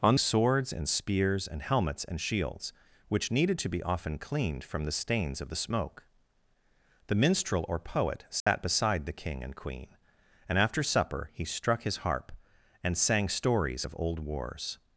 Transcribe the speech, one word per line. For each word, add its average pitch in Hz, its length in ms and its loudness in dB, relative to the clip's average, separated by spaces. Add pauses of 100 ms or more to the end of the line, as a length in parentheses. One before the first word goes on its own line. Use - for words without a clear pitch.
On 104 140 8
swords 127 560 2
and 78 160 -2
spears 98 580 2
and 78 160 -8
helmets 92 400 0
and 85 180 -4
shields, - 520 -2 (340)
which - 240 0
needed 175 280 2
to - 100 -4
be 87 140 -2
often 87 360 -2
cleaned 85 460 -2
from 76 200 -4
the 76 60 -2
stains 85 500 -2
of - 80 -8
the 76 60 -6
smoke. - 500 -4 (1000)
The 107 80 2
minstrel 110 540 4
or 85 100 0
poet - 500 -2
sat - 320 0
beside 92 460 0
the 78 60 -6
King 67 320 -6
and 67 100 -10
Queen, 65 320 -10 (640)
and, 90 100 2
after 113 240 2
supper 71 500 0
he 85 120 -6
struck - 380 0
his - 160 -2
harp, - 340 -4 (500)
and 87 140 2
sang 104 320 2
stories 85 580 0
of - 140 -8
old 82 200 0
wars. 73 600 -6 (180)